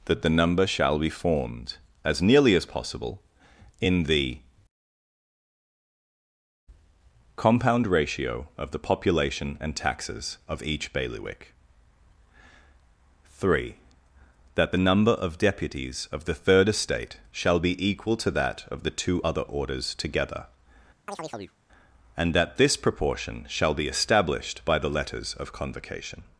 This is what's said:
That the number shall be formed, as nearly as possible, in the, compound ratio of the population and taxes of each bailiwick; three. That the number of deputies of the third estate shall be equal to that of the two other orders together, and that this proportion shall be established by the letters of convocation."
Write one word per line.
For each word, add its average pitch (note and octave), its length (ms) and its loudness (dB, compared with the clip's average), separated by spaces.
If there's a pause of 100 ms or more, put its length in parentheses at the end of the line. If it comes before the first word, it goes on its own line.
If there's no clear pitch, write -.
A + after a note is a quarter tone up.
That E2 180 0
the E2 60 2
number E2+ 360 4
shall D2+ 320 0
be D#2 140 0
formed, B1 640 -4 (280)
as D#2 180 0
nearly A#2+ 340 8
as D#2+ 100 4
possible, - 560 -8 (580)
in F2+ 260 2
the, C#2 340 0 (3000)
compound A#2+ 520 2
ratio D2 600 0 (100)
of D#2 140 -8
the D2+ 80 -6
population D2 840 0
and D2+ 140 -6
taxes - 600 -6 (100)
of E2 160 -8
each D2 280 -4
bailiwick; A1 600 -8 (1800)
three. B1+ 380 0 (800)
That E2 180 2
the F#2 80 2
number G2 320 4
of E2+ 260 -2
deputies C#2+ 760 -2
of E2 140 -8
the E2+ 100 -2
third F#2+ 340 6
estate B1 480 -4 (160)
shall F2 260 2
be F2+ 300 0
equal A2 300 0
to - 120 0
that C2+ 400 -2
of C2+ 140 -10
the D#2+ 80 0
two - 300 0
other D#2+ 200 -2
orders C2+ 520 -6
together, - 520 -4 (1700)
and E2+ 160 0
that E2 240 2
this C#3 180 6
proportion B1+ 760 -4
shall D#2 260 0
be D2 120 -2
established - 800 0
by D#2 140 2
the D2+ 100 -2
letters C#2+ 460 -4
of C#2+ 180 -12
convocation." - 680 -10 (160)